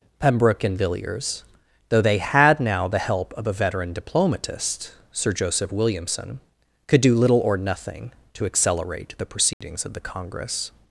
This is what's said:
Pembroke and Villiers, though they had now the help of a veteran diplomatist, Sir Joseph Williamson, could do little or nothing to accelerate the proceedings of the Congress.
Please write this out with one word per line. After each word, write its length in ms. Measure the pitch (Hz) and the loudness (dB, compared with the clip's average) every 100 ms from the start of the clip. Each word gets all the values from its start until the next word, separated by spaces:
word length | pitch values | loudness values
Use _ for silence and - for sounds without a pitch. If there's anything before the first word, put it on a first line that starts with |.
| _ _ | _ _
Pembroke 440 | 143 120 117 104 | 2 4 4 4
and 140 | 110 95 | -2 0
Villiers, 640 | 92 95 98 92 - - _ _ _ _ _ | -2 -2 -6 -6 -8 -10 _ _ _ _ _
though 120 | 113 | 2
they 160 | 107 104 | 4 2
had 420 | - 143 147 156 | 2 6 6 6
now 280 | 120 92 92 | 0 0 -2
the 120 | 98 | -2
help 340 | - 95 92 | -2 -2 -4
of 120 | - 110 | -6 -6
a 60 | |
veteran 400 | 95 95 92 87 | -2 -2 -2 -6
diplomatist, 960 | 87 - 156 185 120 - - - - - - _ | -8 -2 0 2 0 -6 -6 -6 -6 -12 -18 _
Sir 220 | - 117 | -4 -2
Joseph 380 | 92 90 - 98 | -2 -2 -2 -2
Williamson, 680 | 98 113 92 90 - - 127 _ _ _ _ - | 0 0 -2 -6 -6 -8 -12 _ _ _ _ 2
could 140 | 143 | 4
do 160 | 131 117 | 6 6
little 220 | 123 120 | 6 4
or 180 | 107 98 | 4 0
nothing 540 | 98 90 - - 117 - _ | -2 -4 -8 -12 -16 -18 _
to 120 | - | -6
accelerate 720 | 101 - 101 87 85 82 - - | -4 0 0 0 -4 -8 -12 -10
the 80 | |
proceedings 600 | - 104 - - 76 80 | -10 0 -2 -2 -12 -10
of 80 | - | -10
the 80 | 80 | -10
Congress. 720 | - 95 90 - 117 - - _ _ | -10 -10 -10 -10 -8 -8 -10 _ _